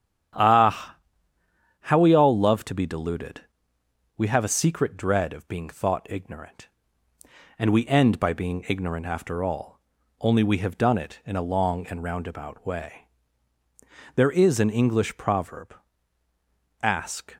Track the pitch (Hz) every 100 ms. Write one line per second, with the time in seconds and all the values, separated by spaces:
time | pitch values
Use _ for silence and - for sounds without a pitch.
0 | _ _ _ - 107 117 110 - - -
1 | _ _ _ _ _ _ _ _ - 156
2 | 170 160 143 110 101 110 - 92 90 80
3 | 82 85 - - _ _ _ _ _ _
4 | _ - 107 131 107 - 165 165 135 95
5 | 95 101 80 76 _ 87 82 - 98 90
6 | - 101 95 78 78 - - _ _ _
7 | _ _ _ - - - 110 110 117 143
8 | 127 95 92 82 90 90 - 98 90 82
9 | 87 82 - 85 92 76 - _ _ _
10 | _ _ 113 113 104 101 98 - 120 110
11 | 73 - - 95 87 92 92 87 90 85
12 | 85 87 85 80 73 - - 87 76 -
13 | _ _ _ _ _ _ _ _ _ -
14 | - - 135 165 185 117 107 110 123 110
15 | 104 - - 98 87 76 98 - _ _
16 | _ _ _ _ _ _ _ _ 107 90
17 | - - -